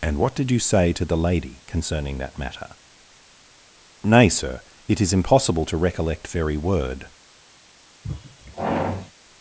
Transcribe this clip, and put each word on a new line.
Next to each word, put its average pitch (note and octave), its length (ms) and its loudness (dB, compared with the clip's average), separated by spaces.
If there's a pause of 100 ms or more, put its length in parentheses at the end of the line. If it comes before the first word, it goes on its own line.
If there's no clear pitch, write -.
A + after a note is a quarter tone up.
"And D2+ 160 -2
what A2+ 160 0
did C3 160 -2
you B2 100 2
say F2+ 340 4
to - 120 -2
the E2+ 120 0
lady E2 500 -2
concerning D2 500 -4
that C2 200 -10
matter?" - 380 -10 (1300)
"Nay, A2 260 8
sir, B1+ 320 -4 (260)
it G#2+ 120 0
is F#2+ 140 2
impossible F#2 520 2
to E2 120 -4
recollect D#2+ 500 -2
very D#2 300 -2
word." D2 500 -2 (2250)